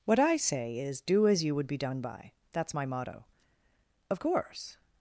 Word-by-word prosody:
What 225 Hz, +3 st, +5 dB
I 320 Hz, +4 st, +6 dB
say 120 Hz, -, -1 dB
is, 135 Hz, 0 st, -5 dB
'Do 200 Hz, +8 st, +5 dB
as 200 Hz, -5 st, +5 dB
you 150 Hz, -2 st, 0 dB
would 145 Hz, -1 st, -2 dB
be 145 Hz, -, -4 dB
done 130 Hz, -1 st, -4 dB
by.' 115 Hz, -6 st, -11 dB, 0.2 s
That's 165 Hz, -1 st, -3 dB
my 145 Hz, -2 st, -2 dB
motto." 125 Hz, -1 st, -7 dB, 0.8 s
"Of 195 Hz, -, -2 dB
course! 330 Hz, +4 st, -3 dB
145 Hz, 190 wpm, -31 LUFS, 130-200 Hz, 0.8 s, I